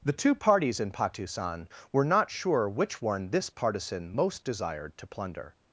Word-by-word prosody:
The 145 - +1
two 280 - +4
parties 200 - +4
in 100 - -2
Patusan 85 -3 -4 0.2
were 135 +1 +5
not 190 +9 +4
sure 180 - +1
which 100 - -2
one 100 -4 -2
this - - 0
partisan 90 +3 -3
most 185 +8 0
desired 85 - -5
to - - -14
plunder. - - -10
115 Hz, 170 wpm, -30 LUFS, -, 0.2 s, were